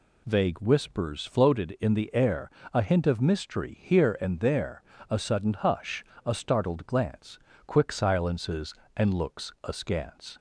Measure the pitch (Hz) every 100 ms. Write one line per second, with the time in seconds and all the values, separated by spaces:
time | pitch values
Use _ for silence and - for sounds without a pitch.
0 | _ _ - 104 95 82 104 143 - -
1 | 82 73 - - 135 123 85 - 107 107
2 | 110 117 127 78 - - - 123 104 175
3 | 151 113 135 202 - 104 - - - 185
4 | 135 98 95 85 - 302 69 - _ -
5 | - 110 - 104 107 104 185 - - -
6 | - - - 117 - 123 92 85 - 127
7 | 98 - - - _ - - 151 147 -
8 | 98 92 87 87 - 80 78 - _ -
9 | 104 92 80 - - _ - - - 85
10 | 64 - - -